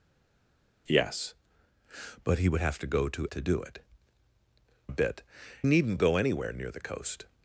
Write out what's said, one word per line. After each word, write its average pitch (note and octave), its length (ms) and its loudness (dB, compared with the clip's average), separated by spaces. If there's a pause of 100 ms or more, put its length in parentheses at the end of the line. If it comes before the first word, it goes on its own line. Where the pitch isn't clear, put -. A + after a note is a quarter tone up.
(880)
Yes."" - 480 0 (880)
But F2 140 4
he F2+ 100 4
would D#2+ 120 4
have D#2+ 180 -2
to - 80 -8
go C#2 220 0
to - 220 -6
To C2+ 120 -6
do D#2+ 200 0
it."" - 180 -14 (1040)
A - 40 -12
bit. C2+ 320 -2 (420)
Needn't C#3 340 4
go E2+ 180 6
anywhere D#2+ 360 0
near B1 180 -6
the - 100 -12
coast. - 460 -10 (180)